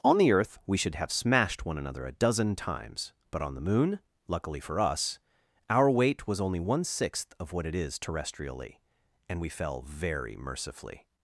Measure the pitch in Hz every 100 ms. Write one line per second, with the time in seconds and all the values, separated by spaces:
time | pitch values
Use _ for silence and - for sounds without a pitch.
0 | - 320 160 98 110 - - 98 95 -
1 | - - 120 127 101 - 85 76 69 64
2 | 65 65 120 110 107 98 - 76 110 -
3 | - _ _ 90 71 67 82 107 165 202
4 | _ _ - 85 - 73 - 80 92 76
5 | - - _ _ _ _ _ 113 139 123
6 | 127 - - 101 95 90 90 143 175 -
7 | 90 - - - 85 87 80 87 76 -
8 | - 80 73 - 71 64 60 - _ _
9 | _ _ - 85 82 - 78 65 65 73
10 | 87 76 58 50 67 65 - - 50 50
11 | _ _